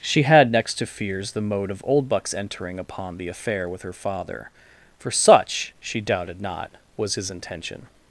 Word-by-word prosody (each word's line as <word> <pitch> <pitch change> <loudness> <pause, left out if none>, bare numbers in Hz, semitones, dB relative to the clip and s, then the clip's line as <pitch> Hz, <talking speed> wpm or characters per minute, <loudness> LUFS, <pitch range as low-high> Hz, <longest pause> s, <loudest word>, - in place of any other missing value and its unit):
She 150 - +3
had 145 -4 +8
next 115 -1 +1
to 120 - -4
fears 100 -1 -6
the 105 - -5
mode 100 -2 -3
of 100 -1 -8
Oldbuck's 135 0 +1
entering 95 -3 -8
upon 90 -1 -10
the 90 -1 -9
affair 90 +1 -4
with 90 +1 -10
her 90 -2 -10
father, 95 0 -8 0.5
for - - -7
such, - - +6
she 115 - -5
doubted 90 -2 -3
not, 100 -4 -8 0.3
was 105 -3 -1
his 100 -2 -5
intention. 90 -2 -11
100 Hz, 180 wpm, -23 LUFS, 90-110 Hz, 0.5 s, had